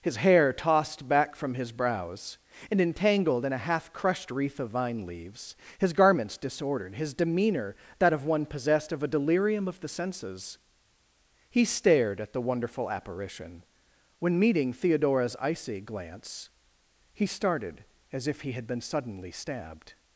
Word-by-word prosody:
His 170 - -2
hair 175 -8 +7
tossed 155 -1 +1
back 145 +1 +3
from 145 -5 -5
his 125 -2 -5
brows 115 -7 -4 0.3
and 205 -3 +3
entangled 175 -6 +2
in 135 - -1
a 130 - -5
half 165 -1 -2
crushed 185 -8 -1
wreath 140 +2 -3
of 125 -6 -5
vine 120 -4 -3
leaves, 90 +8 -12 0.2
his 190 -3 +1
garments 190 - +5
disordered, 135 -7 -5
his 155 +2 -4
demeanor 170 - 0 0.2
that 175 -3 +6
of 145 -2 -3
one 155 -1 +1
possessed 150 +2 0
of 155 -3 -5
a - - +1
delirium 180 +8 +1
of 180 0 -7
the 155 - -8
senses, 170 - -7 0.9
he 240 -1 +4
stared 110 - +4
at 105 0 -10
the 125 - -2
wonderful 120 -1 -3
apparition 90 -3 -9 0.6
when, 175 0 +1
meeting 160 - +3
Theodora's 140 -4 +2
icy 105 - -4
glance, 100 -6 -10 0.6
he - - 0
started - - -2 0.3
as 135 +1 -5
if 150 -2 -3
he 135 -3 -6
had 125 -1 -8
been 120 +1 -5
suddenly 115 - -6
stabbed. 80 -1 -10
140 Hz, 155 wpm, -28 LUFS, 120-165 Hz, 0.9 s, hair